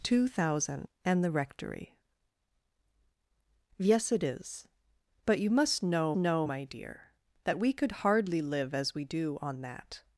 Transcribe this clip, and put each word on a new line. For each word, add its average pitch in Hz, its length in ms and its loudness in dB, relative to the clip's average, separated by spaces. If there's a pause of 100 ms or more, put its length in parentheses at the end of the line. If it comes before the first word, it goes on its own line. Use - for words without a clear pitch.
Two 247 240 2
thousand 151 600 -2 (180)
and 180 180 4
the 175 80 0
rectory; - 640 -6 (1800)
yes, 214 340 4
it 202 120 2
is. - 440 -8 (580)
But 214 140 4
you 208 100 0
must 277 340 2
know 165 320 2
know, 165 320 2
my 139 220 -4
dear, - 480 -16 (300)
that 175 160 -2
we 254 140 2
could 262 180 0
hardly 202 500 2
live 143 320 -2
as 139 200 -2
we 147 120 -6
do 156 360 -4
on 139 200 -6
that. - 420 -14 (140)